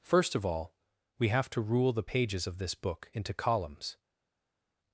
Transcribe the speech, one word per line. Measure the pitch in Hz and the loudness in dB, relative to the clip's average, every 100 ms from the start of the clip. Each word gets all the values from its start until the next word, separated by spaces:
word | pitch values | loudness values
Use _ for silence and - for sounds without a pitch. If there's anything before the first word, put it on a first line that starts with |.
First | - 175 175 | 4 4 4
of | 117 | 0
all, | 98 80 82 _ _ _ _ _ | 0 -2 -6 _ _ _ _ _
we | 113 | 2
have | 127 127 | 2 0
to | - | -2
rule | 107 120 127 | 2 2 4
the | 113 - | 0 -2
pages | 127 117 95 95 | 0 0 -2 -4
of | 90 | -4
this | 92 | -6
book | - 98 82 - | -4 -4 -4 -8
into | 110 98 | -8 -6
columns." | 98 - 113 80 73 - - _ _ _ _ _ _ _ _ _ | -2 0 0 -2 -10 -12 -14 _ _ _ _ _ _ _ _ _